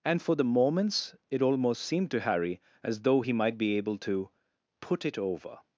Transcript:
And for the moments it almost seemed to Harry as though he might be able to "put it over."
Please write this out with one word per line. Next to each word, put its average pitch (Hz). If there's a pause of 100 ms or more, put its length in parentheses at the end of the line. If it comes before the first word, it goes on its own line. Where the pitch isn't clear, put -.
And 165
for 170
the 143
moments 143 (140)
it 131
almost 131
seemed 175
to 117
Harry 90 (240)
as 110
though 131
he 123
might 113
be 107
able 104
to 95 (520)
"put 175
it 143
over." 95 (200)